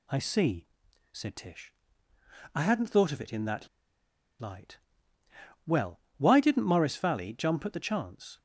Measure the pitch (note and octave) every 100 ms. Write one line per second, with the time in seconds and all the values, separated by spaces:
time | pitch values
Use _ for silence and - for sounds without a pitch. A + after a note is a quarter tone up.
0 | _ C#3 - A3 D#3+ F2 _ _ _ _
1 | _ - G#2+ - F#2 - - _ _ _
2 | _ _ _ - - - E3 A3+ A#3 G3+
3 | F#3 C#3 A2 A2 G#2+ G#2+ - _ _ _
4 | _ _ _ _ A2+ F#2 - - _ _
5 | _ _ _ - - _ - D#3+ F#2+ F2
6 | _ _ C#3+ C#4 D4 C#4 G#3 F3 D#3 -
7 | F3+ A#2+ F#2 A2+ D#3+ D#3+ G#3 F3 - G#3+
8 | F#2+ - - -